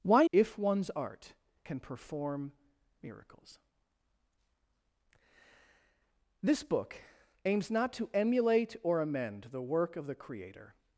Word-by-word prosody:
Why 230 +10 +9
if 220 -6 +5
one's 200 -2 +1
art - - -8 0.3
can 130 - -7
perform 140 +2 -7 0.5
miracles? - - -18 2.8
This 295 +1 +3
book - - -2 0.5
aims 200 +2 +1
not 240 +3 +1
to 225 -3 -5
emulate 230 +1 +3
or 170 -1 +2
amend 125 -10 -4
the 130 -1 -7
work 170 +6 -1
of 155 -3 -8
the 140 - -6
Creator. 95 -9 -14
190 Hz, 110 wpm, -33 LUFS, 140-225 Hz, 2.8 s, Why